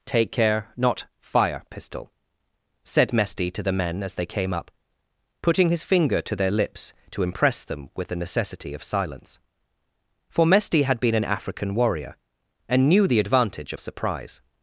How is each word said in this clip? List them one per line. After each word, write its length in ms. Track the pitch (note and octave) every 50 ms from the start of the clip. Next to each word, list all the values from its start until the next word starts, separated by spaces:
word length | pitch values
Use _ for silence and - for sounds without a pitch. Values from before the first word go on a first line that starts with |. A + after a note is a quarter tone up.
| _
"Take 260 | - - A#2 A2+ G#2
care 380 | - - A2+ A2 G#2+ A2 G#2 - _
not 300 | - B2 B2+ A2 - - _ _ _
fire 440 | _ - - B2 G#2+ F2+ D2+ C2+ - _
pistol," 420 | - - - - - C2 A1 _ _ _ _ _ _ _ _ _ _ _ _ _ _ _ _
said 300 | - - D#3 B2+ - A#2+
Mesty 380 | A2+ G#2 - - - F2+ F2+
to 120 | - - F2+
the 80 | G2
men 320 | F#2+ F#2+ F2+ E2+ E2+ G2 G2
as 120 | F#2+ -
they 100 | - F2+
came 280 | - - G#2 F#2 F#2 F#2
up, 180 | E2+ - - _ _ _ _ _ _ _ _ _ _ _ _ _ _
putting 280 | - E3+ E3 F#3+ F3+ E3+
his 140 | F3 D#3+ -
finger 380 | - F#3+ F3+ E3+ B2 G#2 E2+
to 140 | - - G#2
their 160 | F#2 G2 F#2+
lips 420 | G2 A2 G#2 - _ - - - _ _ _ -
to 120 | - - F#2
impress 400 | F2+ F2 - D3+ C#3 B2+ - -
them 260 | - D#2 D2 C#2 - _
with 140 | - F2+ -
the 60 | -
necessity 580 | F2 F2 - - A#2+ G#2 - - - - D#2 C#2+
of 100 | D2 -
silence, 560 | - - G2 F#2 D#2+ C#2 C2 - - - - _ _ _ _ _ _ _ _ _ _ _ _ _ _ _ _ _ _
for 160 | _ - E3
Mesty 380 | E3 F#3 G#3 - - - D3+ C3+
had 160 | B2+ C3+ A#2
been 160 | - A#2 A2+
an 100 | A2 G#2+
African 500 | D2 G2+ - - - - - G2+ G2 G2
warrior, 420 | A2 B2 A2+ F#2 D#2 C#2 B1 - _ _ _ _ _ _ _ _ _ _
and 200 | - B2 B2+ C3
knew 200 | C#3+ F3 G#3 G3+
the 120 | D#3+ B2+ G#2+
advantage 540 | G2 G2 B2 B2+ A#2+ G#2 - - D2 -
of 80 | - -
surprise. 640 | - - - - - G2+ E2+ C#2 A#1 - - - _ _ _ _